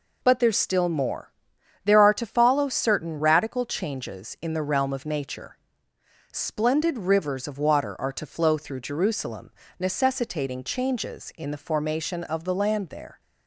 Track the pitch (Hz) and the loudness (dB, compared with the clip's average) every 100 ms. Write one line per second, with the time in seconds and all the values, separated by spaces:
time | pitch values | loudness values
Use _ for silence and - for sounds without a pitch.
0 | _ _ 254 254 240 214 - 185 175 156 | _ _ 2 4 2 2 0 0 2 0
1 | 127 87 - _ _ _ _ _ 202 214 | 0 -2 -8 _ _ _ _ _ 4 8
2 | 208 208 220 - 240 277 285 - - 202 | 8 4 -2 4 4 4 0 0 0 0
3 | 170 156 156 165 214 247 240 - 160 135 | 0 0 4 4 2 -4 -4 -4 -4 -4
4 | 110 95 - - 165 160 147 143 139 135 | -6 -10 -12 -10 -4 -4 0 0 0 -4
5 | 151 151 139 - - - _ _ _ _ | -4 -4 -4 -10 -12 -20 _ _ _ _
6 | _ _ _ - - - 233 285 330 262 | _ _ _ -10 -8 0 2 2 0 -2
7 | 180 196 151 131 156 135 147 147 117 - | 2 2 2 -6 -6 -2 2 2 0 -4
8 | 135 - 147 - 160 156 - 131 - 147 | -4 -4 -10 0 2 2 -2 -8 -6 0
9 | 202 214 120 104 95 _ - _ 185 - | 0 0 -8 -10 -14 _ -20 _ -6 0
10 | 262 - 240 165 135 127 131 - 262 254 | 0 0 -4 -2 -4 -4 -6 -4 -2 -2
11 | 107 78 - - 143 147 - 156 156 156 | -4 -10 -14 -10 -8 -8 -2 -2 0 -4
12 | - 170 170 160 170 185 208 214 190 85 | -4 -6 -4 -4 -2 0 0 -2 -4 -10
13 | 65 - _ _ | -14 -18 _ _